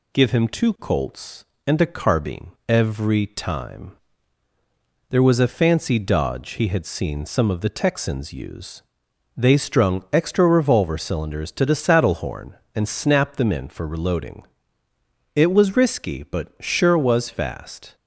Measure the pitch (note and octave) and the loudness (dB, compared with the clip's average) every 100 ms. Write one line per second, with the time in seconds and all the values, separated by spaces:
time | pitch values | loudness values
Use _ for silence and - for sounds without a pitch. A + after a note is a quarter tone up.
0 | _ - C3 B2 A2+ - A#3 - - C#2+ | _ 2 2 4 0 0 -2 -2 -4 -2
1 | C2+ - - - _ _ - D3+ E3+ - | -2 -10 -20 -20 _ _ -2 0 0 0
2 | A#2+ E2 C#2+ G1+ E2+ _ - A#2 A2 G#2+ | 2 2 -2 -10 -14 _ 0 2 2 0
3 | G#2+ G#2+ G2+ - - D2+ A1+ G1+ - _ | 0 0 0 -6 -6 -6 -8 -14 -18 _
4 | _ _ _ _ _ _ _ _ _ _ | _ _ _ _ _ _ _ _ _ _
5 | _ B2+ C3 A#2+ B2 - E3 E3 - A#2 | _ 2 4 4 2 2 2 2 0 -2
6 | G2 F2+ C2+ B1 - - G#2 F#2 - - | 2 0 0 -6 -12 -4 -2 -2 -6 -6
7 | E2+ D2 D2 - A2+ F2 G2+ - F#3+ - | -4 -4 -4 0 0 0 -4 -2 -4 -4
8 | - C#2 C#2+ C2+ G1+ G1+ F#2 - _ _ | -8 -6 -8 -12 -12 -14 -16 -20 _ _
9 | _ _ _ - B2 C#3+ - C3+ F#2+ F#2 | _ _ _ 0 4 4 2 2 2 0
10 | - D#3 - - F3 E3+ C#3+ A#2 E2+ D#2+ | 0 -2 0 2 4 4 4 2 2 -4
11 | - E2 D#2 D2+ D#2 - C3+ D3+ - E3 | -4 -6 -4 -6 -8 -2 0 0 2 4
12 | A#2+ E2 C#2+ G#1 A1+ - _ A2 G#2+ - | 4 0 -4 -10 -16 -20 _ -6 -6 -2
13 | D3 D3 C#3 - A2+ D2+ C2+ - D#2+ E2 | 2 2 2 0 0 -2 -6 -8 -6 -4
14 | F2 E2+ - - - _ _ _ _ _ | -2 -2 -6 -16 -20 _ _ _ _ _
15 | _ _ _ - E3+ F#3+ G3+ A3 B3+ - | _ _ _ 0 4 4 4 4 0 0
16 | - C2+ D2 F2 - _ - - F3 E3+ | -8 -10 -6 -6 -6 _ -8 0 2 4
17 | B2+ A#2+ - - C2+ - - - - _ | 2 0 -2 -6 -6 -6 -16 -20 -20 _